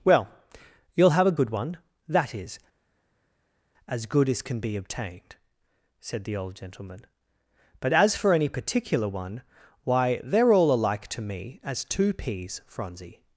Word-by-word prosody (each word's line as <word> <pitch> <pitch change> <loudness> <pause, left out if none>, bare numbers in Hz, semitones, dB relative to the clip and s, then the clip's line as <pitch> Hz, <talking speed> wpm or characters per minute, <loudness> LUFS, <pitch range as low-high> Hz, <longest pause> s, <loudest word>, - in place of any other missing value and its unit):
"Well, - - +6 0.7
you'll 180 -2 +7
have 185 +1 +6
a 185 -4 +2
good 135 -7 +1
one, 155 - -5 0.3
that - - +1
is, - - -10 1.3
as 120 -3 -5
good 140 +2 +3
as 130 - 0
can 125 -3 -6
be 110 -3 -4
obtained," 95 -2 -9 0.6
said 115 -4 -8
the 105 +1 -5
old 95 -1 -8
gentleman; 95 -1 -14 0.8
"but 130 - -1
as 205 0 +6
for 200 -3 +3
any 155 -3 +3
particular 210 - -2
one, 95 +4 -8 0.4
why, 125 -1 +1
they're 230 +3 +5
all 175 -7 +6
alike 105 -4 0
to - - -6
me 105 +3 -9
as 135 -3 -4
two 200 +1 0
peas, 95 - -7
Phronsie." 90 -5 -11
120 Hz, 155 wpm, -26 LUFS, 100-155 Hz, 1.3 s, you'll